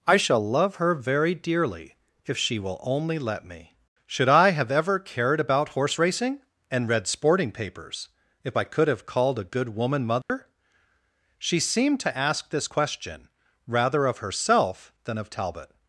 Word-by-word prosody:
"I - - +9
shall 190 - +3
love 180 - +1
her 175 0 +2
very 145 +5 +1
dearly 165 - -3 0.3
if - - -4
she 120 - +1
will 95 -3 -7
only 155 +5 -2
let 110 - -5
me. 85 -2 -19 0.3
Should 130 - +1
I 170 +7 +9
have 140 -7 -2
ever 190 +7 +2
cared 150 -6 0
about 145 0 +1
horse 140 +4 -1
racing, 240 +12 0 0.3
and 125 -2 -1
read 115 -4 +1
sporting 150 - +2
papers, - - -9 0.3
if - - -5
I - - +2
could 155 0 +1
have - - -2
called 125 -1 0
a 95 -4 -9
good 125 -1 -2
woman 120 +5 -2
'mother?'" 130 - -3 0.9
She 175 - 0
seemed 265 - +2
to 130 - -2
ask 145 +3 -1
this 150 -4 -1
question 150 -2 -4 0.4
rather 130 +5 +2
of 125 - -1
herself 95 -4 +1
than 120 -2 -5
of 105 -1 -8
Talbot. - - -7
140 Hz, 170 wpm, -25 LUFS, 120-165 Hz, 0.9 s, I